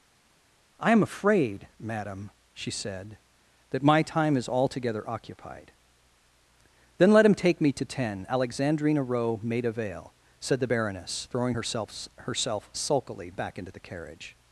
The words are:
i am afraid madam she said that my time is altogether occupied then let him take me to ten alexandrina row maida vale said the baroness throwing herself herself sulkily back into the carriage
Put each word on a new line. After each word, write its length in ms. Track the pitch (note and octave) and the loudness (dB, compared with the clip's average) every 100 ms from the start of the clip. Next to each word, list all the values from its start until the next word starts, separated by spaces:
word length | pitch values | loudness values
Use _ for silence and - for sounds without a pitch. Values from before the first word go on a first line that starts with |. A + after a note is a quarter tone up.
| _ _ _ _ _ _ _ _ | _ _ _ _ _ _ _ _
i 120 | E3+ | 4
am 120 | A3+ | 6
afraid 640 | D#3+ - G3 G#3 B2 G2 - _ | 4 2 4 4 2 -2 -14 _
madam 540 | A2 A2 G#2 F#2+ G#2 _ _ | -6 -6 -6 -8 -12 _ _
she 200 | - - | -10 -8
said 460 | - A2 F#2+ G#2+ G#2+ _ _ _ _ _ | -8 -8 -8 -12 -18 _ _ _ _ _
that 140 | C3 | 2
my 180 | C#3+ D#3 | 4 4
time 340 | D#3 E3 D3+ C3+ | 2 0 2 2
is 120 | A2+ | 0
altogether 600 | B2+ C3+ C3+ A#2+ G#2+ B2 | 0 0 0 -4 -4 -6
occupied 600 | A2 - G2+ - C2 D2+ _ _ _ _ _ _ _ _ _ _ _ _ _ | -10 -10 -16 -16 -16 -20 _ _ _ _ _ _ _ _ _ _ _ _ _
then 140 | F#3 | 8
let 120 | G#3+ | 8
him 120 | G#3+ F#3 | 8 6
take 240 | F3+ E3 | 2 2
me 100 | D3+ | 0
to 140 | - | 0
ten 420 | C#3 - A#2 G2 F#2+ | -6 -4 -4 -4 -4
alexandrina 760 | B2+ B2+ A2+ C#3 D#3 D3+ D3+ | -2 -2 -2 0 2 2 2
row 360 | B2+ B2 A#2 A2 | 0 0 0 -2
maida 280 | A2+ A#2 A#2+ | -2 -2 -2
vale 440 | A2+ G#2+ E2+ - _ _ _ | -4 -8 -8 -14 _ _ _
said 220 | - C3+ | -2 -2
the 60 | |
baroness 600 | B2 A#2+ G#2+ F#2+ - - - | 2 0 0 -4 -8 -10 -6
throwing 280 | B2 B2 | -2 -2
herself 560 | A#2+ - A#2+ G#2 - - - | -2 -4 -6 -6 -10 -16 -12
herself 500 | - A#2+ C3 G#2 - | -8 -4 -4 -4 -8
sulkily 560 | - - C#3+ - G#2+ F2+ | -10 -2 -2 -2 -12 -12
back 280 | F#2+ F#2 - | -8 -8 -8
into 140 | F#2 | -14
the 80 | F#2+ | -14
carriage 560 | - F2+ D2+ D#2+ - _ _ | -14 -12 -12 -16 -18 _ _